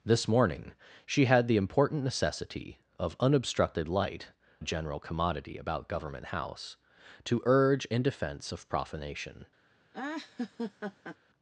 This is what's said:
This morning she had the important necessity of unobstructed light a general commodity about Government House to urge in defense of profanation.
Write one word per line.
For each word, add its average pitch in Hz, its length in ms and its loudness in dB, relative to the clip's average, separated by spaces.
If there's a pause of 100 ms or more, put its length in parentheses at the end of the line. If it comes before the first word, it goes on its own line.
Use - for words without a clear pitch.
This 113 240 4
morning 101 460 2 (320)
she 143 200 4
had 123 220 6
the 117 100 6
important 139 460 2
necessity - 760 -4 (180)
of 87 220 -4
unobstructed 120 680 2
light 95 440 -4 (260)
a - 40 -14
general 80 380 -4
commodity 82 580 -2
about 78 300 -6
Government 76 380 -8
House - 500 -8 (480)
to 117 200 0
urge 135 420 4
in 120 160 0
defense 76 500 -4
of - 160 -10
profanation. 71 760 -6 (2000)